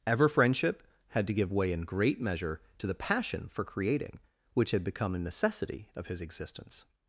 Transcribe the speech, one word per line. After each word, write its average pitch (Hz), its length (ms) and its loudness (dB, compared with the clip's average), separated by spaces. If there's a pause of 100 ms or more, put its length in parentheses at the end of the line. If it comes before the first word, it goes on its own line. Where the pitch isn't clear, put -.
Ever 120 200 6
friendship 135 540 4 (280)
had 104 180 2
to 110 60 0
give 98 180 2
way 95 200 2
in 82 120 -2
great 98 360 2
measure 87 420 -2 (180)
to - 80 -4
the 92 80 -2
passion - 540 -4
for - 160 -6
creating 104 560 -4 (320)
which 120 200 2
had 98 100 2
become 95 320 -2
a 90 40 -2
necessity - 760 -4
of - 140 -10
his 87 120 -6
existence. - 640 -12 (220)